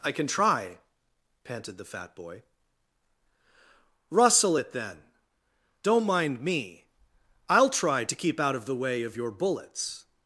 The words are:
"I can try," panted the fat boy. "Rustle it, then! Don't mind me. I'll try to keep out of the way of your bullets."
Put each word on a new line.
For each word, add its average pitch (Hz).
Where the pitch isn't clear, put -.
"I 147
can 151
try," 123
panted 110
the 95
fat 90
boy. 90
"Rustle 208
it, 127
then! 101
Don't 220
mind 160
me. 131
I'll 247
try 139
to 123
keep 160
out 139
of 113
the 135
way 123
of 110
your 117
bullets." -